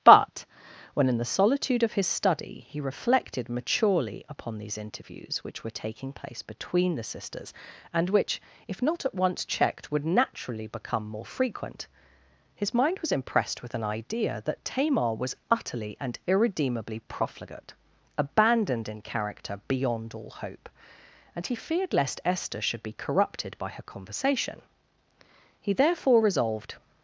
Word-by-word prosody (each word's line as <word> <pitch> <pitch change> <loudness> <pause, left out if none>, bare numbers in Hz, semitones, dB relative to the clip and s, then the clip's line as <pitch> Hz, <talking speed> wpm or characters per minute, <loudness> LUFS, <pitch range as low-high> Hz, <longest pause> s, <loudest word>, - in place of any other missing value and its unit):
But, - - +11 0.5
when 140 -2 +4
in 125 -2 +3
the 120 - -1
solitude 240 - +3
of 225 - +3
his 195 -3 +2
study, 185 -7 0
he 150 - -6
reflected 135 - +1
maturely 170 - +1
upon 115 -6 -8
these 105 0 -6
interviews 105 0 -6
which - - -9
were 115 - -4
taking 115 +4 -6
place - - -10
between 180 -1 0
the 115 - -5
sisters, - - -8 0.4
and 170 +1 +2
which, 205 0 +3 0.3
if 195 - -7
not 310 +4 +1
at 265 - -1
once 185 -1 +1
checked, - - 0
would 150 0 0
naturally 130 - +1
become 110 0 -4
more 110 +1 -8
frequent, 255 -3 -3 0.7
his 205 -1 -1
mind 290 +10 +3
was 320 - -2
impressed 130 - +1
with 120 - -11
an 115 - -2
idea 110 - -2
that - - -3
Tamar 265 - +2
was 125 +3 -3
utterly 115 - 0
and 130 -4 -4
irredeemably 140 - +1
profligate, - - -6 0.4
abandoned 170 - +3
in 110 0 -8
character 105 -2 -5
beyond 120 -4 -1
all - - -10
hope: - - -9 0.7
and 170 - -5
he 245 - -1
feared 345 +9 -2
lest 140 -2 +2
Esther 180 -11 0
should 110 +1 -1
be 110 - -6
corrupted - - 0
by - - -5
her - - -12
conversation. 260 - -2 1.0
He 200 - +1
therefore 270 - +5
resolved 120 - +1
150 Hz, 150 wpm, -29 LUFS, -, 1.0 s, But